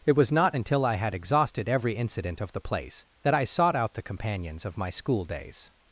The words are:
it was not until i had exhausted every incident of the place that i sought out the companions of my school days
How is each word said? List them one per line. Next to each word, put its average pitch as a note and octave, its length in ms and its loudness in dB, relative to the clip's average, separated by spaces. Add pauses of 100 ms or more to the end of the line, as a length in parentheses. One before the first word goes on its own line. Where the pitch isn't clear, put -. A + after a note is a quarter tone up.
it C#3+ 140 6
was C3 140 4
not D#3+ 240 4
until C#3 280 2
i A#2 120 2
had G#2 180 -2
exhausted G2 560 0
every A#2+ 240 2
incident G2 480 -4
of G2+ 140 -6
the - 80 -4
place - 420 -6 (200)
that D3 100 4
i C#3+ 100 2
sought E3+ 300 2
out A#2 200 -2
the - 80 -6
companions F#2 600 -6
of G2 140 -6
my F#2 120 -4
school G2+ 360 -2
days - 460 -10 (200)